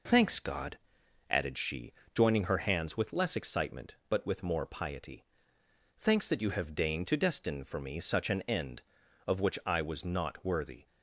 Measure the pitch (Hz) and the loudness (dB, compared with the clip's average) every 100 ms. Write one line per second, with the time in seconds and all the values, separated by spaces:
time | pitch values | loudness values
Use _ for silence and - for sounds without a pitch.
0 | - 240 214 - - 139 139 - _ _ | 6 6 6 2 -2 -4 -6 -10 _ _
1 | _ _ _ 69 69 65 - 65 58 - | _ _ _ 0 0 -4 -6 -6 -12 -18
2 | - - 113 113 92 92 - 90 82 - | -6 4 4 4 2 0 2 0 0 -4
3 | 107 - 180 - - - 78 - - - | -2 0 0 -2 -2 -2 -2 -6 -14 -18
4 | _ 104 - 95 87 82 71 - 80 69 | _ -2 0 -2 0 -2 -2 -6 -6 -6
5 | - 62 _ _ _ _ _ _ _ _ | -12 -16 _ _ _ _ _ _ _ _
6 | - 214 - 123 107 95 78 78 80 78 | 0 2 2 0 0 0 -4 0 0 0
7 | 90 151 180 - - 71 67 73 69 76 | 0 2 2 0 -4 -6 -6 -8 -6 -6
8 | - 92 - 98 - 101 69 60 _ _ | -2 -2 0 -2 0 -2 -2 -10 _ _
9 | _ _ - 92 95 - - 85 78 78 | _ _ -2 2 2 0 0 0 0 -4
10 | 90 90 78 - 92 85 71 62 _ _ | -2 -2 -2 -4 -2 -2 -2 -12 _ _